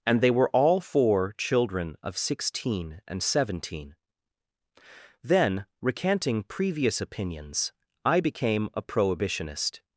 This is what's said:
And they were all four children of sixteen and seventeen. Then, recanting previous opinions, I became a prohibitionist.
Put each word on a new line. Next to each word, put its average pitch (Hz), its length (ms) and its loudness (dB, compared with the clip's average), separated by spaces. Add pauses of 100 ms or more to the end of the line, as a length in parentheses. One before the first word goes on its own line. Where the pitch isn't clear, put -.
And 120 160 4
they 127 100 6
were 123 180 4
all 156 300 4
four 104 580 2
children 92 640 0
of 98 140 -8
sixteen 90 880 -4
and 92 160 -6
seventeen. 85 760 -4 (1200)
Then, 120 440 2 (160)
recanting 131 640 0
previous 151 580 -2
opinions, 78 720 -6 (340)
I 160 140 4
became 110 560 0
a 107 60 -4
prohibitionist. 90 1000 -2 (140)